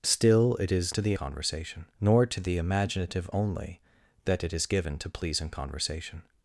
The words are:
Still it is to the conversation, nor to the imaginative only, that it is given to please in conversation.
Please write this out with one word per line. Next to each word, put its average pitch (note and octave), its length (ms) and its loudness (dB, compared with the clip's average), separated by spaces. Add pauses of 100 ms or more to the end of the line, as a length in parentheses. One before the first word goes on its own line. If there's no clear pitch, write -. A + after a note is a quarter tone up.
Still A#2 520 6
it F#2 160 -2
is F2+ 240 0
to G#2+ 80 0
the G2+ 140 0
conversation, D#2 720 -6 (140)
nor A2+ 260 6
to - 140 -6
the F2+ 180 0
imaginative F#2 720 -2
only, F#2+ 480 -2 (460)
that F#2 180 2
it E2+ 100 -2
is E2 140 -2
given E2 320 0
to - 100 -8
please E2 320 -4
in D#2 80 -6
conversation. D2+ 760 -8 (220)